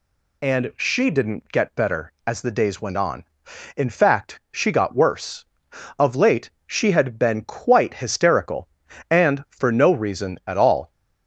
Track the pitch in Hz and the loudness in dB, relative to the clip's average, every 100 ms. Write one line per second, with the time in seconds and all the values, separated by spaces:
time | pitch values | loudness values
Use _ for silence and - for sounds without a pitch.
0 | _ _ _ _ 139 131 123 - - - | _ _ _ _ -2 -2 -4 -6 -6 -2
1 | 262 139 110 104 _ 127 - - 107 80 | 0 0 -2 -6 _ -2 -2 -2 -2 -2
2 | 78 _ - - 123 110 107 92 104 92 | -8 _ -8 -4 -4 0 -2 -2 -6 -4
3 | 92 64 - _ - - - - 127 - | -4 -6 -16 _ -20 -20 -14 -4 -4 2
4 | 202 107 - - _ - 220 135 95 120 | 2 2 -2 -20 _ -4 -2 0 0 2
5 | 151 - - - _ _ _ - - - | 0 0 -12 -14 _ _ _ -20 -20 -2
6 | 143 123 214 117 - _ _ - 214 170 | 0 4 2 2 -4 _ _ -2 2 2
7 | 131 110 120 110 - - - 240 120 - | 0 0 -2 -2 -8 -8 2 2 2 -6
8 | 120 - 170 127 - 73 - _ _ - | -8 0 2 2 -2 -10 -10 _ _ -20
9 | - 170 165 139 - _ 127 117 156 139 | 0 2 2 0 -8 _ 0 4 4 4
10 | 104 95 98 90 - 92 123 78 - _ | -2 -4 -8 -8 -6 2 2 2 -4 _
11 | _ _ | _ _